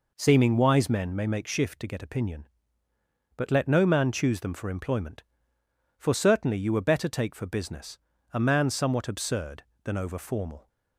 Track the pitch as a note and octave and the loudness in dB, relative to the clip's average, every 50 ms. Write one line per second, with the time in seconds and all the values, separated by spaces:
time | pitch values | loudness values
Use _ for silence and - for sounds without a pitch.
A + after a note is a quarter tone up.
0 | _ _ _ - - D3 C#3+ C3 B2 A#2+ A2+ A2+ B2+ C3+ C3+ C#3 A#2+ - A#2 G2+ | _ _ _ 0 4 6 6 8 6 6 4 4 4 6 6 4 4 2 0 -2
1 | F#2 F2+ F2+ G2 G#2 A2 G#2+ G#2 G#2 - - - C#3+ - - _ - G#2+ G2+ F#2+ | 0 -4 -4 -4 -2 -2 -4 -4 -6 -6 -2 -2 -2 -4 -4 _ -10 -10 -10 -10
2 | G2 - - C3+ A#2+ G2 E2 D2+ D#2 _ _ _ _ _ _ _ _ _ _ _ | -10 -8 -4 -4 -4 -4 -6 -8 -14 _ _ _ _ _ _ _ _ _ _ _
3 | _ _ _ _ _ _ _ - B2+ - C3+ C#3 - - C#3 E3+ F#3+ F#3 E3 D3 | _ _ _ _ _ _ _ -8 -4 0 0 0 2 4 4 4 4 4 4 4
4 | C3+ C3 A#2+ - - C3 A2+ G2 - F#2+ F#2 - - G2 F#2 F#2 - - C3 A2+ | 2 0 0 0 0 0 0 0 -4 -6 -6 -6 -6 -6 -6 -4 -4 -4 -4 -4
5 | F2 D#2 F2+ - _ _ _ _ _ _ _ _ _ _ _ _ _ _ _ _ | -4 -6 -12 -16 _ _ _ _ _ _ _ _ _ _ _ _ _ _ _ _
6 | - D3+ B2+ - - G3 A3 - - C3 G#2+ G2 G2 G#2+ A2 A2 F#2+ - D#3 - | -2 -2 -2 4 4 4 4 4 2 -2 -2 0 0 0 0 0 2 2 0 0
7 | - D#3 - - A2+ G#2+ - - G2+ F#2 - G#2+ F2 - E2+ C#2+ - - - _ | 0 -4 -4 -4 -4 -4 -6 -10 -10 -4 -4 -4 -4 -6 -10 -12 -12 -16 -18 _
8 | _ _ _ _ _ _ - A#2 A#2 C3 C#3+ D3 D3 C3+ - - C#3+ C3+ B2+ B2 | _ _ _ _ _ _ -2 0 2 2 2 2 2 0 0 -2 -2 0 -2 -2
9 | - - G#2 - - - B2+ G#2 E2 D2 - - _ _ _ _ _ G#2+ G2+ G2 | -4 -4 -8 -6 -4 -4 -4 -4 -4 -8 -12 -16 _ _ _ _ _ -6 -4 -4
10 | F#2 F2+ F2+ F2 - - B2 G#2+ F#2 E2 D2 D2 _ _ _ _ _ _ _ | -4 -4 -6 -8 -6 -4 -4 -4 -4 -6 -8 -14 _ _ _ _ _ _ _